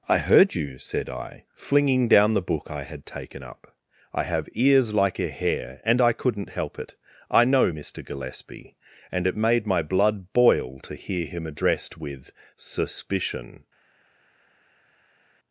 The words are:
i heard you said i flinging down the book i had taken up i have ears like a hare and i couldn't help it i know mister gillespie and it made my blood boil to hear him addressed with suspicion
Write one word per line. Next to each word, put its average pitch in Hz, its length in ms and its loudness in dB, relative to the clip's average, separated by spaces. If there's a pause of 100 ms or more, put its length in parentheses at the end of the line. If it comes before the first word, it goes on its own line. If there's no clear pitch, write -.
i 95 80 4
heard 101 380 4
you 69 240 -4
said 69 300 -4
i 60 440 -10
flinging 135 540 2
down 107 260 6
the 101 80 2
book 80 300 -4
i 73 120 -6
had 73 220 -10
taken 69 380 -10
up - 320 -16 (360)
i - 120 -2
have 80 300 -2
ears 127 420 2
like 98 240 2
a 87 100 -2
hare 71 560 -4
and 120 160 2
i 120 100 4
couldn't 104 380 -2
help 80 300 -6
it - 160 -10 (340)
i 120 160 4
know 127 260 2
mister 76 320 -6
gillespie 65 760 -10 (340)
and 90 160 0
it 92 80 0
made 110 320 0
my 90 160 2
blood 95 500 0
boil 76 480 4
to - 140 -10
hear 85 320 -4
him 80 180 -6
addressed 80 520 -2
with 69 340 -10 (240)
suspicion - 1120 -6 (1900)